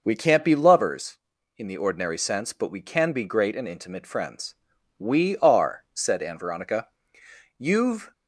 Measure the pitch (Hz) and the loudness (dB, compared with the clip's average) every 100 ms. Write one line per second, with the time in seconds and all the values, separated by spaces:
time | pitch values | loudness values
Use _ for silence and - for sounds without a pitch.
0 | - 110 170 156 160 147 165 175 87 69 | -2 0 2 4 4 4 8 6 4 -4
1 | - - _ _ _ _ 104 90 95 85 | -12 -18 _ _ _ _ -10 -2 -2 -2
2 | 87 80 - 101 110 - 110 95 - 165 | -4 -4 -4 -4 -6 -6 -6 -6 -4 0
3 | 165 131 95 110 101 120 113 85 92 92 | 0 -2 -2 0 0 -2 -8 -12 -12 -14
4 | - 117 78 - - _ _ _ _ _ | -8 -8 -8 -10 -16 _ _ _ _ _
5 | 110 147 185 196 160 113 71 - _ - | -2 0 0 4 4 6 2 -4 _ -6
6 | - 92 87 85 87 85 92 110 - _ | -2 -2 -4 -8 -8 -8 -6 -6 -6 _
7 | _ _ - - _ _ 135 208 247 220 | _ _ -20 -20 _ _ 0 2 0 -2
8 | - _ | -10 _